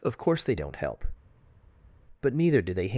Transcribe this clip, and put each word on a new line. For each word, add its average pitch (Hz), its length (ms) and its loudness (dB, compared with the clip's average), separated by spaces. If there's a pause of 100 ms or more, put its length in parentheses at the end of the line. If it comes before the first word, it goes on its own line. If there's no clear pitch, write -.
Of 123 140 -2
course 165 260 0
they 123 120 0
don't 73 240 -4
help, - 280 -4 (1160)
but 135 120 2
neither 151 300 4
do 90 100 -4
they. 90 140 -2 (100)